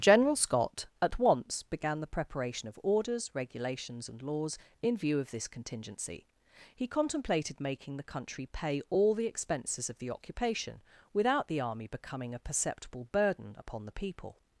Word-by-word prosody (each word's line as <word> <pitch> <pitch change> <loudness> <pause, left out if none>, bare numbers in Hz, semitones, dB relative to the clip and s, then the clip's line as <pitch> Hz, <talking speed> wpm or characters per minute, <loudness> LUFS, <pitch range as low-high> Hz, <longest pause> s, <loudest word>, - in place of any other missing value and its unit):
General 245 +9 +10
Scott - - +3
at - - +2
once 235 - +5
began 155 -1 -2
the 155 - -5
preparation 130 -8 -3
of 105 - -13
orders, 220 +4 +2
regulations 125 -1 -5
and 115 +1 -13
laws 150 +2 -2 0.2
in 235 +1 +3
view 150 -6 +2
of 135 -2 -3
this 115 -3 -4
contingency. 110 -3 -8 0.5
He 250 - -2
contemplated 245 - +1
making 140 0 -5
the 145 - -11
country 135 0 -7
pay 145 -2 -2
all 200 +4 +7
the 225 +1 0
expenses 125 - -1
of 120 - -16
the 125 - -6
occupation, 225 - -3 0.3
without 250 +7 +4
the 155 -4 0
army 115 -2 -3
becoming 125 +2 -8
a 120 - -7
perceptible 125 -3 -2
burden 190 - +2
upon 110 -3 -10
the 105 - -11
people. 195 - -8
150 Hz, 160 wpm, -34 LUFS, 125-205 Hz, 0.5 s, General